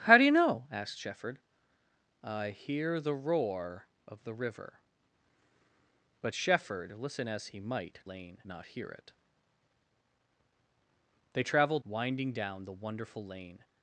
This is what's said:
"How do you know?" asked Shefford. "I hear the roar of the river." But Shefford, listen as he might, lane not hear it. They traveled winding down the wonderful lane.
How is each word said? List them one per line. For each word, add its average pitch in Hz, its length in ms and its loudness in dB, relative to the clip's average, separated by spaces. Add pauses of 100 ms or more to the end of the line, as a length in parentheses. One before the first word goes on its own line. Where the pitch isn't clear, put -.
"How 226 120 12
do 254 60 10
you 285 80 8
know?" 302 400 4
asked 104 260 -6
Shefford. 113 420 -8 (840)
"I 107 260 -4
hear 151 500 -2
the 147 140 0
roar 107 720 -2 (220)
of - 160 -14
the 113 100 -8
river." 117 460 -8 (1400)
But 113 120 -4
Shefford, 104 640 0
listen 127 300 -6
as 107 200 -6
he 104 120 -14
might, 101 440 -6
lane 92 440 -14
not 87 200 -12
hear - 220 -12
it. - 240 -18 (2250)
They 127 100 0
traveled 147 420 4
winding 127 480 -2
down 98 320 -6
the 98 80 -10
wonderful 107 520 -8
lane. 92 340 -12 (240)